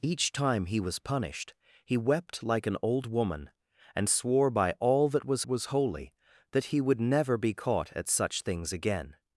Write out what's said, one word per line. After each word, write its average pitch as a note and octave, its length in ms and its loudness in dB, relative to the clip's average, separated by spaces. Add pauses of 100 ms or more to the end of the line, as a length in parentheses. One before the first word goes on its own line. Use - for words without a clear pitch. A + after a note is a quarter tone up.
Each D#3 300 -2
time B2 340 0
he G#2 140 -2
was F2+ 200 -4
punished A2+ 540 -6 (300)
he B2 140 0
wept C3+ 460 -2
like A2+ 240 0
an G2 140 0
old B2 260 0
woman, G2 420 -2 (460)
and G2+ 120 0
swore C3 420 4
by G2 300 2
all C3+ 300 4
that C#3+ 160 0
was C3 200 -2
was B2+ 220 -4
holy G#2 460 -2 (380)
that C3+ 140 0
he D3 160 0
would C3 200 2
never C3 360 2
be A2 160 0
caught G2 400 -2
at - 160 -6
such - 340 -2
things E2+ 300 -4
again. E2+ 440 -4 (200)